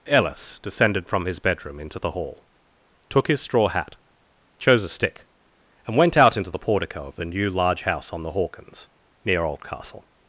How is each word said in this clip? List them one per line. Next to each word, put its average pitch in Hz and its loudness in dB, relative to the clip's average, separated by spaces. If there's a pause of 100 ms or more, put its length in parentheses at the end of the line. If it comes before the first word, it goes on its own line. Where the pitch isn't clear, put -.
Ellis 110 2
descended 101 0
from 92 0
his 90 -4
bedroom 76 -4
into 78 -10
the 85 -4
hall, - -8 (640)
took - 2
his 147 0
straw 113 2
hat, 90 -4 (600)
chose 120 4
a 87 -6
stick, - -4 (600)
and 110 -2
went 165 4
out 127 6
into 87 -6
the 92 -6
portico 85 -2
of 69 -14
the 87 -6
new 98 -2
large 90 0
house 82 -2
on 82 -8
the 80 -6
Hawkins, - -6 (360)
near 90 0
Oldcastle. - -10 (220)